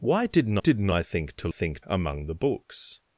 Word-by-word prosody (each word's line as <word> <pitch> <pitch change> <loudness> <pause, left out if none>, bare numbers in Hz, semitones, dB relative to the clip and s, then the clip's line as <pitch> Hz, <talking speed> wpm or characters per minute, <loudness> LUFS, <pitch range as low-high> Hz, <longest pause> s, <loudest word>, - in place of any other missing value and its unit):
Why 220 +7 +3
didn't 140 - +3
didn't 100 -3 +3
I 85 -2 +3
think 80 -2 -4
to - - -4
think 80 -3 -4
among 75 -7 -2
the 80 - -5
books?" 80 - -4
90 Hz, 190 wpm, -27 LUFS, 80-105 Hz, -, Why